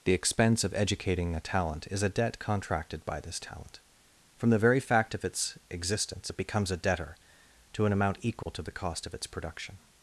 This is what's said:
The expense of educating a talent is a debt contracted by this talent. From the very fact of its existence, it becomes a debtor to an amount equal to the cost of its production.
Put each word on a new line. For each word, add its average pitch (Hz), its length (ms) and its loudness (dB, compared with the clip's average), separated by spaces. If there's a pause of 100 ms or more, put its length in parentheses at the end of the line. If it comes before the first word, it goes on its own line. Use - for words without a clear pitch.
The 92 100 4
expense 113 500 4
of 98 100 0
educating 90 640 0
a 80 60 -2
talent 80 500 -2
is 98 100 -2
a 101 80 2
debt 117 300 0
contracted 92 640 -2
by 76 160 -6
this 82 180 -10
talent. - 420 -14 (540)
From 117 140 2
the 113 80 8
very 120 220 6
fact 113 340 2
of 98 100 -6
its - 360 -4 (100)
existence, 87 600 -4
it - 80 -8
becomes 98 340 -2
a 90 60 0
debtor 87 400 -2 (560)
to 107 120 2
an 104 60 4
amount 98 300 2
equal - 320 -4
to 87 100 -8
the - 80 -8
cost - 360 -6
of - 80 -10
its - 120 -8
production. - 520 -10 (240)